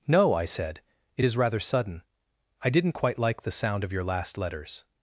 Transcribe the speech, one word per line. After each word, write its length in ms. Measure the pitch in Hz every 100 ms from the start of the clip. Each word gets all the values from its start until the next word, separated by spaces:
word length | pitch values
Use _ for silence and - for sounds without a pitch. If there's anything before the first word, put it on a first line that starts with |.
| -
"No," 260 | 170 190
I 120 | 92
said, 360 | 95 - 80 80 _ _ _ -
"it 80 |
is 140 | 127 113
rather 220 | 120 110
sudden. 440 | - 131 110 82 _ _ _ _ _ _
I 80 | 131
didn't 240 | 143 175
quite 260 | - 127 117
like 240 | 117 113
the 80 | -
sound 320 | - 110 101
of 100 | 95
your 100 | 95
last 340 | 90 90 87 -
letters." 480 | 90 78 76 - _ _